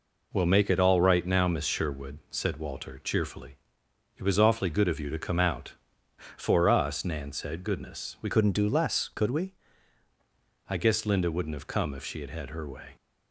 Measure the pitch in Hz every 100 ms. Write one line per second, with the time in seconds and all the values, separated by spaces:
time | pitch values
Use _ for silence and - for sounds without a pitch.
0 | _ _ _ 101 87 98 101 90 92 92
1 | 92 90 87 92 90 80 76 - 78 67
2 | 69 73 _ - 90 76 76 67 - 67
3 | - 95 78 - 69 - _ _ _ _
4 | _ _ 95 92 110 110 92 78 98 80
5 | 71 78 - 87 90 67 - - _ _
6 | _ _ - - - 90 87 113 73 73
7 | 90 76 71 - - 85 92 95 - -
8 | - - 104 117 104 98 104 143 156 -
9 | - - 107 143 190 _ _ _ _ _
10 | _ _ _ _ _ _ - 90 110 -
11 | 107 98 87 80 78 76 - 110 80 69
12 | - 76 69 76 69 78 73 64 - -
13 | _ _ _